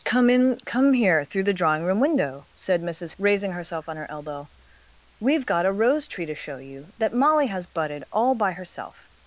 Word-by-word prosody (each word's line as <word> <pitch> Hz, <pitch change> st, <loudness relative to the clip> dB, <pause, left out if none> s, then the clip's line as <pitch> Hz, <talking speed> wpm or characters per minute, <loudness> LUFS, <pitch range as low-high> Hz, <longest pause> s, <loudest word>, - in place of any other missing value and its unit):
"Come 245 Hz, 0 st, +4 dB
in 250 Hz, 0 st, +3 dB
come 265 Hz, +3 st, +3 dB
here 185 Hz, -, +4 dB
through 195 Hz, +7 st, -3 dB
the 200 Hz, +1 st, +2 dB
drawing 160 Hz, -4 st, +1 dB
room 190 Hz, +4 st, 0 dB
window," 150 Hz, -, 0 dB
said 180 Hz, -2 st, +1 dB
Missus 170 Hz, -1 st, 0 dB
Raising 200 Hz, -1 st, +1 dB
herself 165 Hz, -2 st, -3 dB
on 155 Hz, -, -7 dB
her 150 Hz, -2 st, -9 dB
elbow. 150 Hz, -1 st, -9 dB, 0.7 s
"We've 275 Hz, +4 st, +1 dB
got 170 Hz, +2 st, +1 dB
a 195 Hz, -, +2 dB
rose 265 Hz, +8 st, +1 dB
tree 170 Hz, -4 st, -7 dB
to 155 Hz, -, -6 dB
show 140 Hz, -3 st, -9 dB
you 135 Hz, +7 st, -15 dB
that 220 Hz, 0 st, -1 dB
Molly 290 Hz, +2 st, +4 dB
has 185 Hz, -4 st, -5 dB
budded 150 Hz, -4 st, -5 dB
all 245 Hz, +5 st, +2 dB
by 200 Hz, -5 st, 0 dB
herself. 180 Hz, 0 st, -8 dB
185 Hz, 200 wpm, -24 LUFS, 155-245 Hz, 0.7 s, Come